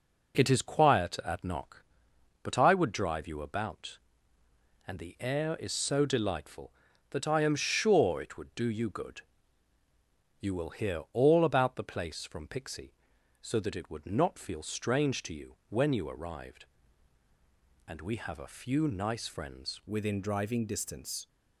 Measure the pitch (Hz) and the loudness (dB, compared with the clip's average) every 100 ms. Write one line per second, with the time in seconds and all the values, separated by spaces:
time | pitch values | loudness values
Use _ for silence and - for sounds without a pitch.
0 | _ _ _ - 131 127 - - 151 113 | _ _ _ 2 6 4 2 6 8 8
1 | 87 - - 87 90 78 - - _ _ | 4 -4 -4 -4 -4 -4 -6 -20 _ _
2 | _ _ _ _ - 123 147 190 147 - | _ _ _ _ -2 6 6 6 2 0
3 | 92 80 80 76 73 95 107 - - - | -2 -2 -4 -8 -6 -4 -4 -8 -14 -16
4 | _ _ _ _ _ _ _ _ - 92 | _ _ _ _ _ _ _ _ -12 -10
5 | 87 - 120 143 156 160 104 - - 143 | -12 -6 -2 -2 -2 -4 -6 -4 0 2
6 | 143 123 104 82 - - 67 _ _ _ | 4 2 2 -2 -6 -16 -16 _ _ _
7 | _ 143 151 156 151 147 - - 220 185 | _ -4 2 4 4 2 0 2 6 6
8 | 101 71 71 - 73 - 120 107 113 - | 6 2 -8 -12 -10 -2 -2 0 -4 -4
9 | 64 - _ _ _ _ _ _ _ _ | -10 -12 _ _ _ _ _ _ _ _
10 | _ _ _ _ 101 90 80 - 107 82 | _ _ _ _ -4 -4 -6 -4 -4 -4
11 | - 113 139 165 165 135 127 - - 107 | -4 4 6 6 4 4 2 -2 -8 -6
12 | 85 - - 87 78 - - - 67 _ | -6 -8 -12 -12 -8 -10 -10 -14 -14 _
13 | _ _ _ _ - 117 98 92 76 78 | _ _ _ _ -2 -2 -2 -6 -8 -12
14 | - 107 175 - - 80 - - - 131 | -4 2 2 0 -10 -8 -8 -6 0 2
15 | 147 120 - 78 64 - _ 107 147 123 | 2 -2 -6 -12 -12 -20 _ 0 2 2
16 | 73 65 85 78 64 - - _ _ _ | -2 -6 -8 -10 -14 -18 -20 _ _ _
17 | _ _ _ _ _ _ _ _ - 82 | _ _ _ _ _ _ _ _ -14 -10
18 | 90 113 - 76 69 - - 139 156 95 | -6 -6 -6 -10 -12 -12 -2 0 0 0
19 | 104 117 - - 73 64 - - - 107 | -2 -2 -6 -8 -10 -10 -12 -12 -6 -2
20 | 104 101 98 101 104 120 110 101 - 73 | 0 -2 -2 -2 0 -2 -2 -4 -6 -8
21 | - - - _ _ _ | -10 -10 -12 _ _ _